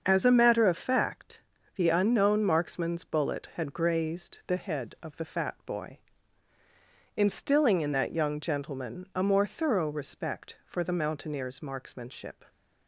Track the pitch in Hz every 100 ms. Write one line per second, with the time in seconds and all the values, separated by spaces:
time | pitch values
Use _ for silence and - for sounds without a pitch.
0 | - 190 247 247 240 233 214 170 - 254
1 | 139 - - - _ _ _ - 170 165
2 | 202 240 202 214 202 160 175 - 170 170
3 | - 156 135 127 - - 147 - 170 165
4 | 160 170 - - - 180 - 147 120 -
5 | 156 - 156 175 143 - - 104 95 -
6 | _ _ _ _ _ _ _ _ _ _
7 | _ - 202 - - 285 294 185 147 139
8 | 127 165 151 151 - 143 139 135 123 165
9 | 185 - 202 196 202 - 320 208 156 151
10 | 139 - 160 110 - - _ - 170 180
11 | 156 151 156 147 127 - 143 135 - -
12 | 120 - 82 - - _ _ _